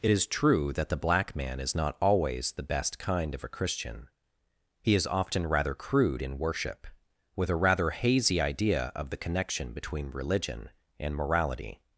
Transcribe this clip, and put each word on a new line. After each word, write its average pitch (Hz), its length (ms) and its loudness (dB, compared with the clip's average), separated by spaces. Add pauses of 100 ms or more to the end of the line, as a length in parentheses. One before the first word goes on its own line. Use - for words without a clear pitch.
It 107 100 4
is 104 180 4
true 80 480 2
that 80 160 -2
the 80 60 0
black 85 380 2
man 65 240 -4
is 67 160 -4
not 76 260 0
always 78 520 2
the 76 100 -8
best - 360 -4
kind 82 360 -2
of - 80 -8
a - 60 -10
Christian. - 580 -6 (720)
He 107 140 4
is 87 140 2
often 92 380 0
rather 71 280 2
crude 82 480 2
in 67 160 -6
worship, - 480 -4 (480)
with 92 160 0
a 82 60 2
rather 90 340 4
hazy 120 500 2
idea 73 540 0
of 71 160 -6
the - 60 -6
connection 85 560 -4
between 71 380 -6
religion 67 580 -2 (320)
and 73 160 -4
morality. 73 640 0 (160)